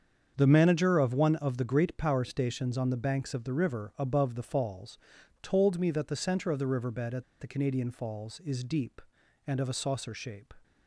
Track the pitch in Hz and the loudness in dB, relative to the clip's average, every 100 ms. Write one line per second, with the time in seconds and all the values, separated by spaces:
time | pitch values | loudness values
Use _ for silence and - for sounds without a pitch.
0 | _ _ _ - 139 151 170 165 185 175 | _ _ _ 4 8 8 8 6 4 4
1 | 131 127 156 156 143 123 120 135 175 - | 2 2 2 2 -2 -2 0 2 2 0
2 | 160 135 123 - 123 - 127 123 127 123 | 0 0 -2 -2 -4 -2 -4 -2 -2 -2
3 | 139 135 131 131 117 131 180 120 104 - | -2 -2 -4 -6 -4 -2 -2 -2 -8 -6
4 | 135 143 135 117 - 143 113 92 110 - | 0 2 2 -2 -4 -2 -2 -8 -16 -20
5 | _ - - _ - 190 196 175 180 151 | _ -20 -20 _ -2 4 4 2 0 0
6 | 143 143 - 185 185 139 131 131 123 117 | -4 -4 -2 -2 -2 -2 0 0 -2 -4
7 | 117 123 - _ - 135 139 131 123 - | -6 -6 -10 _ -8 -2 0 0 -4 -6
8 | 117 107 110 - 175 127 123 160 120 - | -8 -8 -10 -10 -6 -6 -2 -2 -4 -10
9 | - _ _ _ - 131 131 127 139 135 | -20 _ _ _ -6 -2 -2 -4 -4 -4
10 | - 107 127 101 - - _ _ | -6 -10 -10 -12 -18 -20 _ _